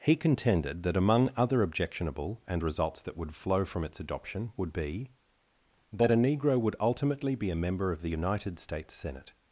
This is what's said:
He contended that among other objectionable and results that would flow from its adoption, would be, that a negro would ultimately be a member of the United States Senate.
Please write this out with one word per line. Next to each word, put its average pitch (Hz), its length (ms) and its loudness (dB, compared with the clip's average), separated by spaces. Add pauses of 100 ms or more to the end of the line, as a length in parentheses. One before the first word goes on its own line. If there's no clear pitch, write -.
He 160 120 6
contended 90 640 2
that 87 160 0
among 113 400 6
other 123 240 2
objectionable 82 840 -4
and 85 160 -2
results 80 400 -2
that - 160 -10
would 80 160 -8
flow 95 320 0
from 85 180 -4
its - 160 -8
adoption, 85 560 -8
would 87 160 -4
be, 87 380 -4 (800)
that 117 200 4
a 117 40 6
negro 135 440 2
would 110 200 0
ultimately 135 560 0
be 107 160 -2
a 82 60 0
member 92 340 0
of 80 100 -4
the 85 100 -2
United 87 500 -2
States - 340 -8
Senate. - 400 -10 (180)